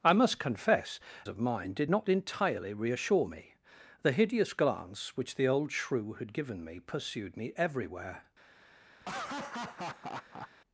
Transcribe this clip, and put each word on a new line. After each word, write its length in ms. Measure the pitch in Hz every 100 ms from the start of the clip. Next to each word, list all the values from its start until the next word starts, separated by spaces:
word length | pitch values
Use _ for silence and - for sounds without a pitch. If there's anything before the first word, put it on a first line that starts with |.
I 100 | 165
must 260 | 190 254 -
confess 600 | 135 104 - 214 - - - - -
of 100 | 92
mine 360 | 120 113 90
did 180 | 92 147
not 200 | 202 190
entirely 640 | 190 - - 190 101 92
reassure 540 | 104 117 120 - 190 101
me. 260 | 80 - _ _ - - -
The 100 | 156
hideous 420 | 131 214 240 190
glance 640 | - 143 90 87 98 - -
which 180 | - -
the 120 | 131
old 240 | 139 147
shrew 420 | - - 131 104
had 200 | - 113
given 300 | 127 139 95
me 160 | 82 87
pursued 580 | - 147 - 117 98 -
me 160 | 110 -
everywhere. 760 | 170 135 92 90 92 90 _ _ - - - - - - - - 622 277 - 233 233 - 175 - - - - - - - _